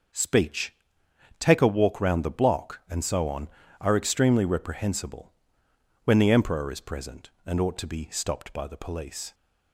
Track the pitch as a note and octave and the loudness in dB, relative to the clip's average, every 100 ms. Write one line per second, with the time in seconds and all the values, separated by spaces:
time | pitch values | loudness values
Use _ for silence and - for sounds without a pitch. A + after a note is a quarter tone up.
0 | _ - - A#2+ F2 - - _ _ _ | _ -10 2 2 2 -6 -10 _ _ _
1 | _ _ _ _ - D#3+ A#2 G2+ G#2 - | _ _ _ _ 4 6 6 4 2 2
2 | F#2+ E2+ D#2 D2+ B2+ D#2+ - - _ F2 | 0 0 -2 0 0 0 -6 -20 _ -6
3 | - F#2 D#2 C#2+ D2 - _ _ G2 G#2 | -2 -2 -2 -6 -10 -18 _ _ 0 0
4 | - - C3 A#2+ F#2 F2 - E2+ G#2 F2+ | 0 2 4 4 2 -2 -4 -4 -4 -4
5 | C#2+ - - _ _ _ _ _ _ _ | -8 -14 -18 _ _ _ _ _ _ _
6 | - G#2+ G#2 A#2 - D#2 C#2+ B1+ - C#2+ | 2 4 6 4 2 -4 -6 -10 -10 -10
7 | C2 C2+ - _ - F2 F#2 F2+ D#2+ D#2+ | -10 -16 -20 _ -4 -2 -2 -4 -10 -10
8 | D#2+ - - C#2+ - D2 C#2 D2+ - E2+ | -8 -8 -6 -8 -8 -10 -10 -12 -10 -10
9 | C#2+ - - _ _ _ _ | -10 -14 -16 _ _ _ _